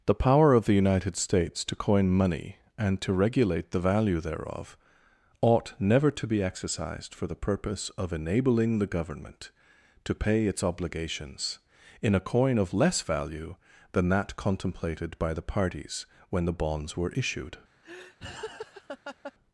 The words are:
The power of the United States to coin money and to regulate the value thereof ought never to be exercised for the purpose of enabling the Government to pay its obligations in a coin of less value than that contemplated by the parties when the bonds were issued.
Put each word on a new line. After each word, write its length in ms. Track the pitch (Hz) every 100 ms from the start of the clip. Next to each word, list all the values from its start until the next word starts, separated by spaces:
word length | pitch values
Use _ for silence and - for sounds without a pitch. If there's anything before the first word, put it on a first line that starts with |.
| -
The 80 |
power 380 | 107 131 139 156
of 120 | 120
the 80 | 107
United 420 | 101 98 95 92
States 480 | - - 95 82 -
to 120 | -
coin 340 | - - 101 95
money 460 | 92 95 80 82 - _
and 240 | - 104 95
to 120 | -
regulate 560 | 92 104 131 104 85 -
the 100 | 92
value 400 | 92 104 110 82
thereof 560 | 82 78 - - - - _ _ _ _ _ _
ought 340 | 117 117 - -
never 300 | 98 123 147
to 160 | -
be 160 | 113 110
exercised 720 | 92 - 87 - 80 82 -
for 140 | - 87
the 80 |
purpose 540 | 82 - 98 104 101 - -
of 120 | 92
enabling 680 | 82 80 107 131 117 113 113
the 80 | 101
Government 640 | 87 80 73 - - - _ _ _ _ _
to 100 | -
pay 320 | 95 107 110 107
its 160 | -
obligations 960 | 92 87 85 82 82 - 73 65 - - _ _ - -
in 140 | 113
a 60 | 98
coin 360 | - 120 131 120
of 160 | 92
less 300 | 95 160 -
value 540 | - 76 73 78 80 82 _ - _
than 160 | 95 90
that 280 | 98 98 -
contemplated 840 | - 95 92 - 85 78 82 -
by 160 | 82
the 100 | 80
parties 600 | - 104 90 73 - - - _ _
when 160 | 92 87
the 120 | 85
bonds 380 | 78 78 76 -
were 160 | 87
issued. 460 | - 127 - - - _ _ - 359 - _ - - 440 - 440 - _ 277 285 - 277 _ _